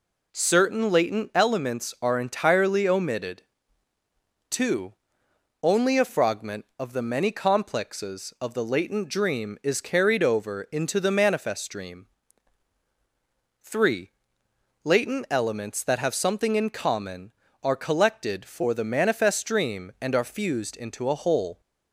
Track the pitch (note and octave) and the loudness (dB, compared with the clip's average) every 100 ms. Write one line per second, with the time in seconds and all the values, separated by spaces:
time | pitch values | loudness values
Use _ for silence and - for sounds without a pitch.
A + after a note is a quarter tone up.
0 | _ _ _ - - F3 F#3+ A3 A3 F3 | _ _ _ -4 4 4 4 0 2 2
1 | E3+ G#3 - E3+ A3 G#3+ C3 A#2+ - - | 2 -2 0 2 2 2 -2 -4 -8 -4
2 | B2 B2 B2 - D#3+ F#3 F#3+ G3 G3 F#3 | 0 0 -2 0 4 4 4 2 2 2
3 | E3+ A2 F#2 F2+ _ _ _ _ _ _ | 0 -4 -6 -10 _ _ _ _ _ _
4 | _ _ _ _ _ - B3+ B2 F#2+ _ | _ _ _ _ _ -4 -2 -2 -6 _
5 | _ _ _ _ _ _ D#3+ G#3 B3+ C4 | _ _ _ _ _ _ 2 4 4 2
6 | B3 - A#2 G#2+ G#2+ G#2 - - B2+ B2+ | 2 2 2 2 -6 -10 -12 -10 -6 -4
7 | A#2 B2 G3 - F#3+ G#3 G3+ A#2+ G2+ - | -2 0 -2 0 2 2 0 -6 -6 -8
8 | G2+ F#2+ - _ A#2+ A#2+ A2+ C3+ F3 G#3 | -8 -8 -14 _ -6 -4 0 0 0 -4
9 | E3 F#3 G3+ B2+ G#2+ G#2 C#3+ C3 - F3 | -4 -2 -2 -2 -6 -4 -4 -4 -2 2
10 | G3 A3 D3 A2 G#2 G2 - D3+ D#3+ G3+ | 2 2 2 2 -2 -10 -6 -6 -2 -2
11 | F#3 G3 G#3 E3+ A#2 G2+ - G#2 F2+ F2 | 0 2 2 2 -4 -6 -10 -10 -12 -14
12 | F#2+ _ _ _ _ _ _ _ _ _ | -20 _ _ _ _ _ _ _ _ _
13 | _ _ _ _ _ _ - A3 G#3 G2+ | _ _ _ _ _ _ -8 2 4 2
14 | F#2 _ _ _ _ _ _ _ D3 F#3+ | -8 _ _ _ _ _ _ _ 2 2
15 | A#3+ C4+ A#3+ C3+ A2+ G#2+ G#2 - - B2 | 4 -6 -2 0 0 -4 -6 -6 -2 0
16 | C3 - F#3 G#3 A#3 G#3+ G#3+ - D#3 A2 | 0 0 -2 0 0 0 -2 -2 0 0
17 | G2 F#2 F#2+ _ _ _ C3+ C3+ - D#3 | -4 -10 -14 _ _ _ -2 -2 0 4
18 | G#3+ - A2 G2 - - A#2+ A#2 A2 B2 | 4 2 -4 -4 -8 -2 -2 0 -2 0
19 | G3 G#3+ G#3+ - - A3 C#3 G2 F#2 - | 0 2 0 0 -2 -2 -2 -4 -12 -8
20 | C3 B2+ A#2+ - G3+ A#2+ G#2 - A#2 - | -2 0 -2 -4 -2 -2 -4 -10 -12 -4
21 | B2 D3 F3 D3+ F#2 F2 _ _ _ | -4 0 2 2 0 -8 _ _ _